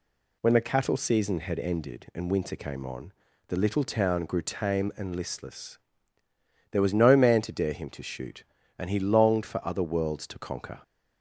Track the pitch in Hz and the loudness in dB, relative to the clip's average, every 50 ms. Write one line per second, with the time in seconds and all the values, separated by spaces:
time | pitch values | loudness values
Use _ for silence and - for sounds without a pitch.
0 | _ _ _ _ _ _ _ _ - 117 120 117 113 - - 135 131 - - - | _ _ _ _ _ _ _ _ 2 4 4 4 2 2 0 0 2 2 -2 -2
1 | - - 117 110 101 98 95 80 - 85 85 71 - 87 87 85 76 73 60 55 | 0 0 0 0 2 0 -2 -4 -2 -4 -4 -4 -2 -2 -2 -2 -4 -8 -12 -14
2 | - - _ - 90 87 95 98 90 - - - - 73 69 67 67 65 64 62 | -16 -12 _ -6 -2 -2 -2 -2 -2 -6 -10 -8 -8 -8 -8 -6 -8 -8 -8 -10
3 | 71 92 _ _ _ _ _ _ _ _ 90 90 101 104 - 151 131 - - 117 | -12 -16 _ _ _ _ _ _ _ _ -2 0 0 2 2 0 -2 0 0 0
4 | 101 92 90 87 85 - - 87 - - - - 107 101 98 98 98 101 - - | 2 2 2 0 -2 -2 -2 -4 -2 -4 -6 -4 -2 -2 0 0 -2 -2 -4 -6
5 | 98 92 87 87 85 - - - - 65 - - - - - _ _ _ _ _ | -8 -6 -4 -6 -6 -6 -8 -10 -12 -14 -14 -14 -16 -16 -18 _ _ _ _ _
6 | _ _ _ _ _ _ _ _ _ _ _ _ _ _ - 101 98 98 95 107 | _ _ _ _ _ _ _ _ _ _ _ _ _ _ 0 2 2 4 6 6
7 | 113 123 139 139 131 120 117 110 - - 78 - 82 78 73 85 80 69 - - | 8 8 8 8 8 6 6 4 2 -2 -4 -2 -2 -2 -2 -4 -8 -10 -10 -12
8 | 71 - - - 65 58 - - - _ _ _ _ _ _ - 85 90 98 101 | -12 -12 -10 -10 -10 -10 -10 -18 -20 _ _ _ _ _ _ -10 -6 -2 -2 0
9 | 95 101 107 110 110 110 113 110 104 - - 98 - 85 87 98 90 76 82 82 | 2 4 6 6 6 6 4 2 -2 -4 -8 -6 -4 -4 -2 -2 -2 0 0 0
10 | 80 78 78 73 - - - - - - 67 62 - - - - - _ _ _ | 0 -2 -4 -6 -8 -14 -12 -14 -8 -8 -8 -8 -8 -12 -14 -14 -16 _ _ _
11 | _ _ _ _ | _ _ _ _